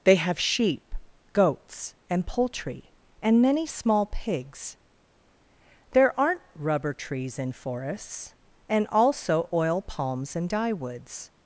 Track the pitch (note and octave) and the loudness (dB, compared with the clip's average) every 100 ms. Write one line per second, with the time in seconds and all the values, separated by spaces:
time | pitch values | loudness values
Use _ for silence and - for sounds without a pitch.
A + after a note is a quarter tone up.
0 | - F#3+ E3+ E3+ - - A3 C#3 _ - | 8 6 4 -2 -2 0 0 0 _ -8
1 | - - _ - D3+ - _ - - _ | -8 -20 _ 4 4 2 _ -16 -16 _
2 | _ F3+ F3+ - B3 - - - - _ | _ -4 -2 -2 -2 -4 -8 -10 -16 _
3 | _ - G#3+ A#3 B3+ D4 D#4+ - A#3 G#3 | _ -4 2 4 4 2 -2 -4 0 0
4 | G#3 - - D#3 C3 - - - _ _ | 0 -4 -2 -4 -6 -14 -16 -16 _ _
5 | _ _ _ _ _ _ _ _ _ B3+ | _ _ _ _ _ _ _ _ _ 4
6 | C4+ - D4 F4+ _ D#3 D3 D3+ D3 C3+ | 4 4 0 0 _ -6 -2 0 -2 -6
7 | - C3 C3 B2+ C3 C3 C3+ B2 C3+ G#3 | -8 -6 -6 -6 -8 -6 -8 -6 -6 -10
8 | - - - _ _ _ - G#3+ G#3 G#3+ | -12 -14 -16 _ _ _ -2 0 2 4
9 | B3 C#4+ - D#3+ E3+ E3+ D#3+ F3 - - | 4 2 0 0 0 0 0 -2 -4 -6
10 | C3 B2+ C#3 E3+ F3 G#3+ A#3 G3 B2 B2 | -4 -4 -6 -6 -4 -2 -2 -4 -6 -10
11 | B2+ - - _ | -14 -18 -18 _